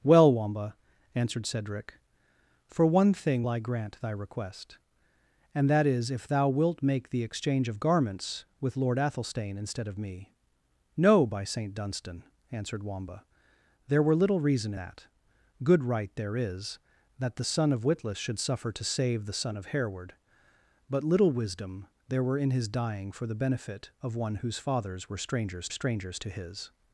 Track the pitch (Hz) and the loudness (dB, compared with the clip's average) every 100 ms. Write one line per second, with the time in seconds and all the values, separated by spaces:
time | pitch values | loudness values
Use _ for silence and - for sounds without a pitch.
0 | 135 165 156 120 107 104 104 - _ _ | 10 10 10 8 0 -6 -8 -12 _ _
1 | _ 123 120 120 107 117 104 104 - - | _ -2 -2 -2 -6 -6 -6 -8 -10 -20
2 | _ _ _ _ _ _ _ - 160 175 | _ _ _ _ _ _ _ 4 6 8
3 | 202 190 160 127 120 120 113 120 104 - | 6 4 2 2 0 -2 -2 -4 -4 -6
4 | 113 101 104 - 95 - - - _ _ | -6 -6 -8 -8 -8 -10 -20 -20 _ _
5 | _ _ _ _ _ 147 139 151 147 123 | _ _ _ _ _ 0 4 4 4 2
6 | 117 127 - 143 139 135 165 170 135 135 | -2 -6 0 2 2 2 0 2 0 0
7 | - 127 113 - 147 135 120 107 156 170 | -2 -4 -4 -4 0 0 0 0 2 2
8 | 117 95 - - - _ 131 135 127 120 | 2 -4 -10 -12 -16 _ -6 -2 0 2
9 | 143 131 117 - 104 98 104 - 104 98 | 0 -2 -6 -6 -6 -8 -8 -6 -8 -6
10 | 101 92 98 _ _ _ _ _ _ - | -8 -10 -16 _ _ _ _ _ _ 4
11 | 185 214 120 101 98 - 107 104 101 95 | 6 6 4 -2 -6 -6 -6 -6 -6 -6
12 | - 87 - _ _ 117 101 107 101 95 | -10 -14 -16 _ _ -10 -6 -8 -6 -8
13 | 92 92 _ _ _ _ _ _ - 143 | -10 -14 _ _ _ _ _ _ 0 2
14 | 151 160 196 190 147 131 107 98 90 - | 4 4 4 2 2 2 -2 -6 -10 -14
15 | - _ _ _ _ _ 127 175 123 117 | -20 _ _ _ _ _ 4 4 4 -2
16 | 101 - 104 117 113 92 101 - _ _ | -2 -6 -4 -2 -4 -6 -10 -14 _ _
17 | _ - 123 - 120 - 151 127 123 165 | _ -6 -6 -4 -4 0 2 2 0 -2
18 | 113 98 - 107 - 123 117 - 101 - | -4 -6 -6 -4 -4 -4 -6 -6 -4 -2
19 | 127 117 104 - 123 104 95 147 117 95 | 0 -2 -4 -6 -6 -8 -4 -4 -4 -6
20 | 90 _ _ _ _ _ _ _ _ 135 | -14 _ _ _ _ _ _ _ _ -2
21 | 151 180 190 120 110 92 98 92 - _ | 2 6 6 4 -4 -6 -10 -12 -14 _
22 | - 131 127 139 139 127 110 120 117 104 | -4 -2 0 0 2 0 0 -2 -2 -4
23 | 98 - 117 110 131 123 - 98 - _ | -8 -8 -6 -2 0 -2 -4 -12 -14 _
24 | 123 117 110 107 120 - - 127 101 92 | -6 -4 -4 -2 -4 -6 -2 -2 -2 -10
25 | - 104 - 127 104 92 - - 135 110 | -8 -10 -4 -2 -2 -6 -10 -4 -2 -2
26 | 95 - 107 101 87 98 - _ _ | -6 -8 -10 -8 -10 -12 -16 _ _